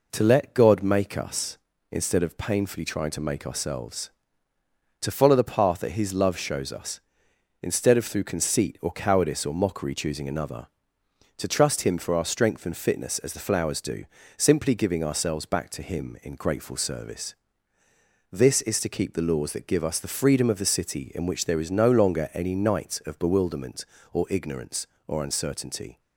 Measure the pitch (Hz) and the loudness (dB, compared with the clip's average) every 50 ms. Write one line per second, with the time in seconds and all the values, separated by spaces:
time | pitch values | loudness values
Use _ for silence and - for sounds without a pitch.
0 | _ _ - - 110 110 123 143 - _ _ - 117 110 104 92 95 98 101 101 | _ _ 0 4 6 6 6 6 4 _ _ 8 8 8 8 8 4 2 2 2
1 | 98 - - - - - - - - - - _ _ _ _ _ _ _ - 82 | 0 -2 -6 -8 -8 -6 -6 -6 -6 -8 -10 _ _ _ _ _ _ _ -6 -6
2 | 82 - - 90 85 80 - - - - 104 101 101 92 - 87 80 - - 78 | -4 0 0 0 0 0 -4 -8 -4 -2 -2 -2 -2 -4 -6 -8 -8 -6 -4 -4
3 | 78 76 - 73 76 76 71 69 - 67 - - - 76 71 64 58 57 - - | -4 -4 -4 -4 -4 -4 -4 -6 -8 -8 -8 -6 -6 -4 -6 -6 -8 -10 -10 -12
4 | - - _ _ _ _ _ _ _ _ _ _ _ _ _ _ _ _ _ _ | -12 -12 _ _ _ _ _ _ _ _ _ _ _ _ _ _ _ _ _ _
5 | - - - - 135 143 139 123 120 - - - 104 92 85 - - 60 80 110 | -6 -6 2 6 8 8 8 6 4 2 2 4 4 4 2 0 -6 -6 -2 -2
6 | 107 95 95 92 95 95 87 - - - 78 69 69 65 60 - - - - - | -2 -2 0 2 2 2 2 -2 -6 -4 -4 -4 -4 -6 -10 -10 -10 -10 -12 -12
7 | _ _ _ _ _ _ _ _ _ _ _ _ - 87 - - - 127 123 120 | _ _ _ _ _ _ _ _ _ _ _ _ -6 -4 -4 4 6 6 6 6
8 | 110 - - 104 95 - - 82 - - - - 101 69 - - - 85 - - | 4 0 -4 -4 -4 -2 -4 -4 -2 0 2 2 0 0 -2 -6 -6 -6 -6 -2
9 | - 104 98 95 87 76 71 - - 71 76 87 98 101 - - - 69 69 - | 2 4 4 4 4 2 -2 -4 -6 -4 0 0 0 -2 -2 -4 -6 -6 -6 -4
10 | - 78 71 73 71 69 69 78 76 67 65 58 57 _ _ _ _ _ _ _ | -4 -4 -4 -4 -6 -6 -4 -4 -6 -6 -8 -12 -14 _ _ _ _ _ _ _
11 | _ _ _ _ _ _ _ - - 95 - - 147 147 - - - 104 90 82 | _ _ _ _ _ _ _ -10 -6 -4 4 4 4 4 4 0 0 0 0 0
12 | - - 85 85 80 - - - 120 110 87 - - 87 82 - - 120 - - | -2 0 0 0 0 -2 0 2 2 2 2 -2 -8 -8 -8 -2 0 -2 -2 0
13 | 65 - - - - 71 - - - - 98 90 82 78 71 - - - 57 52 | -4 -8 -8 -6 -6 -8 -12 -8 -2 -2 0 0 0 -2 -2 -4 -6 -8 -8 -8
14 | 50 _ _ - - - _ - - - 151 151 - 139 123 - 113 95 87 82 | -10 _ _ -20 -20 -20 _ 0 4 4 4 4 2 -2 0 0 0 0 0 -2
15 | 80 78 82 - - 85 78 76 - _ - 87 - - - - 80 - 95 76 | -2 -2 -4 -2 -2 -2 -4 -4 -4 _ -4 -4 -4 -6 -12 -12 -8 -6 -6 -6
16 | 67 62 58 55 - 71 69 69 - 90 73 55 - - - - - - 67 60 | -6 -8 -12 -14 -14 -14 -14 -4 -2 -2 -2 -2 -6 -10 -6 -6 -6 -6 -6 -8
17 | 57 55 57 - - - - _ _ _ _ _ _ _ _ _ _ _ _ _ | -10 -12 -12 -10 -12 -12 -14 _ _ _ _ _ _ _ _ _ _ _ _ _
18 | _ _ _ _ _ _ - 92 120 139 135 - - 113 107 - - 110 - - | _ _ _ _ _ _ 2 6 6 6 6 4 -2 -2 -4 -2 -4 -4 -2 -2
19 | 98 - _ 82 82 82 82 76 73 71 - - - - 95 87 78 80 - - | -4 -2 _ -2 0 0 0 0 0 -4 -6 -10 -4 -2 -2 -2 0 -2 -4 -6
20 | - 92 - - 131 139 139 123 123 117 104 92 101 - - - 82 - - 69 | -8 -8 -6 2 4 4 4 4 4 2 0 0 0 -2 -2 -2 -4 -6 -8 -8
21 | 65 - - - 85 90 82 - - - 85 80 80 82 92 104 110 120 127 113 | -8 -8 -8 -4 -4 -4 -2 -2 -2 -2 -2 -2 -2 -2 2 2 4 6 6 6
22 | 104 95 85 78 76 - - - 87 90 92 95 101 110 101 82 - - - - | 4 4 2 0 -4 -4 -6 -4 -4 -2 -2 0 2 2 2 0 -4 -6 -10 -8
23 | - 78 78 _ 87 85 92 98 92 85 78 71 67 62 - - - _ _ - | -8 -10 -6 _ 0 2 4 2 2 0 -2 -6 -8 -10 -12 -14 -16 _ _ -20
24 | - _ - 87 87 - 98 92 76 76 69 64 58 - - - - _ _ _ | -20 _ -2 -2 -2 0 -2 -4 -4 -6 -8 -8 -10 -10 -10 -10 -10 _ _ _
25 | _ - 73 78 71 71 - - - 73 71 - - 67 - - - 57 - _ | _ -6 -4 -4 -2 -4 -4 -4 -4 -6 -6 -8 -10 -10 -10 -10 -12 -14 -14 _
26 | _ _ _ | _ _ _